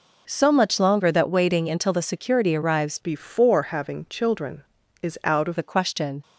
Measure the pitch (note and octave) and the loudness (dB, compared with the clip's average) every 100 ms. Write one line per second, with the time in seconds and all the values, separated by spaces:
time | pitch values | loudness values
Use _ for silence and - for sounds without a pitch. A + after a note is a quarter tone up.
0 | _ _ - - C#4 D4 G#3 - F#3+ G#3 | _ _ -12 0 2 4 2 2 2 4
1 | F3+ E3 E3 F#3 F3+ E3+ E3 E3 G3 F3 | 2 2 2 2 2 0 -2 -2 -2 -2
2 | - F3 - B3+ G3 D#3 E3 D#3 D3+ - | -4 -8 0 0 2 0 0 0 -2 -6
3 | E3+ D3+ - - B3 F3+ D3 D#3 C#3+ C#3+ | -6 -8 -6 2 4 4 0 -6 -6 -10
4 | D#3 - A#3 A3 C#3 C#3+ _ _ _ _ | -10 -4 -2 -2 -6 -10 _ _ _ _
5 | E3+ - - D3+ D#3 E3 - F#3+ F#3 - | -8 -4 0 0 0 -4 -2 -2 -2 -4
6 | D3 C#3 - | -6 -6 -12